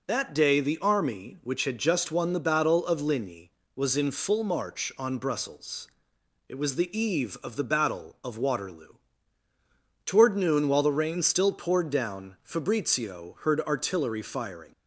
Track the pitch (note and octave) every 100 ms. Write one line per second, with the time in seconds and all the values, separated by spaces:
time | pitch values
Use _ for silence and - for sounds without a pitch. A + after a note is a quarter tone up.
0 | - B3 C4+ D3 D3 C#3+ C#3 D#3+ G3+ G#3
1 | D3 G2+ G#2 F#3+ A#2+ B2+ C#3+ A#2 D3+ F3
2 | - E3 E3+ F3 D3+ D#3 D#3+ E3+ E3+ D#3+
3 | D3 C#3 G2 E2+ E2+ _ _ - C3+ C3+
4 | C#3+ C3+ - G#3+ G#3+ D#3+ G2 - - -
5 | C3 B2+ C3 A2+ - D2 - - - _
6 | _ _ _ _ _ C3+ C#3+ C3 F3+ G#3+
7 | A3 E3 A2+ - C3 A#2+ A#2+ D3+ D3 G2
8 | D#2+ - C3 A2 C3+ A#2 F#2+ E2 D#2+ -
9 | _ _ _ _ _ _ _ _ _ _
10 | - F#3+ A#3 G3 F3+ D3 D3 C#3 D3 C#3+
11 | D#3 F3 - - G3 - F3 F3+ D#3+ C3+
12 | A2+ G2 F#2+ G2 - E3+ D3 A3 D#3 -
13 | G#2+ F2+ E2+ - D#3 D3+ D3+ D3 - F#3
14 | C3 A2 - C3+ A2 F2 D#2 _